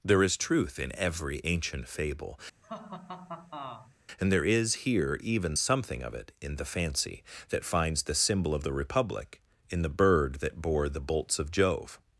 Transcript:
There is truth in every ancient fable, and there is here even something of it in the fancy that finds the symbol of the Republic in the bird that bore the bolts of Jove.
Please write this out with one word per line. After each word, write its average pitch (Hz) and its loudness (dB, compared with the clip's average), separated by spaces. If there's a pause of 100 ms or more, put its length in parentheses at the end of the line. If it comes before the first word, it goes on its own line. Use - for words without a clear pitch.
There 95 8
is 92 4
truth - 0
in 65 -4
every 80 -2
ancient 82 -2
fable, 73 -6 (1800)
and 95 4
there 85 4
is 113 2
here 78 2
even 92 -2
something 92 -2
of 57 -8
it 57 -12 (100)
in 71 -6
the 69 -4
fancy - -4 (240)
that - -4
finds 80 0
the 73 -4
symbol 87 2
of 73 -2
the 71 -2
Republic 69 -2 (300)
in 87 0
the 82 0
bird 78 6
that - -4
bore 76 2
the 73 -4
bolts 73 -2
of 78 -4
Jove. 92 2 (220)